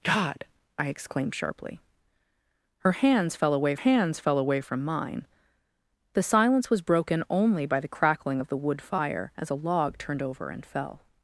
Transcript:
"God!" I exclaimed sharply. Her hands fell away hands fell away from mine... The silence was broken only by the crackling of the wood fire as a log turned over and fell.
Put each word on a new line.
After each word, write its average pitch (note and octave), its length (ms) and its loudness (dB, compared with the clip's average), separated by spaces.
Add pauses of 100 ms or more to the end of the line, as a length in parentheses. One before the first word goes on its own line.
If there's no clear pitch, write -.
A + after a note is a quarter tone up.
"God!" F#3 420 -2 (340)
I D3 80 0
exclaimed - 480 -6
sharply. - 440 -8 (1000)
Her F#3 140 4
hands A3+ 420 2
fell D3+ 180 2
away C#3+ 220 2
hands G#3+ 440 2
fell C#3+ 180 2
away C#3 220 2
from C3+ 240 -4
mine... D3 420 -6 (880)
The F#3+ 80 2
silence A#3+ 480 2
was A3 100 4
broken E3 480 2
only F#3 380 2
by C#3 120 0
the D3 140 -6
crackling C#3+ 480 0
of C3 80 -4
the C#3+ 100 -4
wood C#3+ 240 -2
fire D3 560 -4
as E3 140 -8
a C#3 60 -2
log D#3+ 420 -2
turned C#3+ 240 -6
over C3 260 -8
and - 160 -10
fell. - 380 -8 (220)